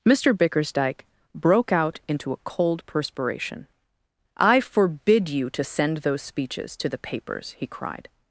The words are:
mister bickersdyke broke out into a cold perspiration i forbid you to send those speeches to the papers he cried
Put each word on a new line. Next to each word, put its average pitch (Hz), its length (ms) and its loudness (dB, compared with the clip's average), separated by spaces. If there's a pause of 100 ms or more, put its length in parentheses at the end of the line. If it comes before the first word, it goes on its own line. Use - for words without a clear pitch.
mister 262 300 4
bickersdyke 151 680 0 (340)
broke 185 360 2
out 165 360 0
into 147 240 -4
a - 80 -6
cold 170 480 -2
perspiration - 800 -6 (720)
i 240 240 6
forbid 196 680 2
you 135 220 -2
to - 120 -4
send 151 340 0
those 143 260 -2
speeches - 540 -8
to 147 120 -4
the 127 80 -6
papers - 640 -10
he - 80 -6
cried - 420 -12 (220)